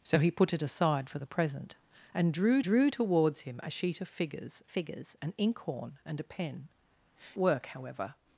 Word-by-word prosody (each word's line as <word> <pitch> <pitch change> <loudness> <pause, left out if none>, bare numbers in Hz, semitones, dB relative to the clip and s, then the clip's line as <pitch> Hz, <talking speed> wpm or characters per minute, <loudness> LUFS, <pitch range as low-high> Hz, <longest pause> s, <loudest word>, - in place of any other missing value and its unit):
So 160 - +5
he 170 +3 +5
put 185 +1 +4
it 165 - 0
aside 145 -2 +1
for 145 - -7
the 140 - -9
present, 155 -2 -2 0.4
and 170 -1 +3
drew 230 - +5
drew 250 +8 +6
towards 165 - +3
him 125 -2 -11
a 160 - -7
sheet 175 +2 -2
of 190 - -7
figures 170 -5 -6
figures, 180 -5 -7
an 160 +6 -5
inkhorn, 205 - -2
and 155 -1 -6
a - - -5
pen. 155 -5 -8 0.7
Work, 185 -9 +2
however. 130 -1 -9
165 Hz, 180 wpm, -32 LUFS, 150-185 Hz, 0.7 s, drew